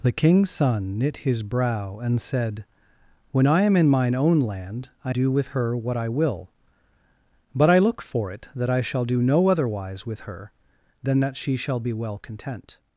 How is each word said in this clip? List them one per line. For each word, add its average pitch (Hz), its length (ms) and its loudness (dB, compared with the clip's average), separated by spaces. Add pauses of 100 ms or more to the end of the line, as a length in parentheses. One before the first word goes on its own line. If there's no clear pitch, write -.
The 123 80 2
King's 185 380 4
Son 104 480 0
knit 135 200 -2
his 120 260 -2
brow, 107 560 -4
and 120 200 0
said: 113 460 -4 (680)
"When 131 140 4
I 156 160 4
am 202 160 4
in 165 100 6
mine 127 280 4
own 156 240 4
land 104 500 -4 (160)
I 131 100 -2
do 131 220 0
with 135 160 0 (100)
her 120 180 0
what 120 220 -4
I 113 120 -4
will; 117 420 -2 (1040)
but 151 160 4
I 185 80 6
look 220 240 2
for 104 280 -4
it - 240 -14
that 123 140 -2
I 127 140 0
shall 123 240 -2
do 123 160 0
no 151 260 4
otherwise 104 560 -2
with 113 240 -8
her 92 240 -14 (500)
than 135 180 2
that 135 180 -2
she 135 180 -2
shall 123 220 -4
be 117 160 -4
well 110 240 -6
content." - 580 -12 (200)